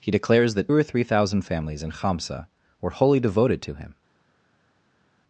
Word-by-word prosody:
He - - -6
declares 115 +2 +3
that 95 - -2
or 150 0 +5
three 120 -4 -2
thousand 105 -4 +1
families 75 -3 -6
in 80 - -8
Khamsa 85 +3 -5 0.3
were 90 - -5
wholly 135 +4 +4
devoted 115 -6 +1
to - - -9
him. - - -18
105 Hz, 160 wpm, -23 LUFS, 90-120 Hz, 0.3 s, or